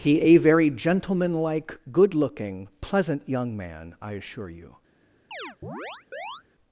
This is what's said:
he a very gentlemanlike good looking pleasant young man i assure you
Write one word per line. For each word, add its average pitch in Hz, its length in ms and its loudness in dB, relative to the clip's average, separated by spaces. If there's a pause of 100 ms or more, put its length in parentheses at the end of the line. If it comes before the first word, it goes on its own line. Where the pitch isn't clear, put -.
he 147 180 4
a 165 180 8
very 156 340 6
gentlemanlike 165 1040 -2 (140)
good 175 240 4
looking 104 540 -4 (120)
pleasant 170 460 -2
young 123 280 -4
man 85 460 -12
i 104 120 -10
assure 98 360 -12
you 85 280 -20 (1900)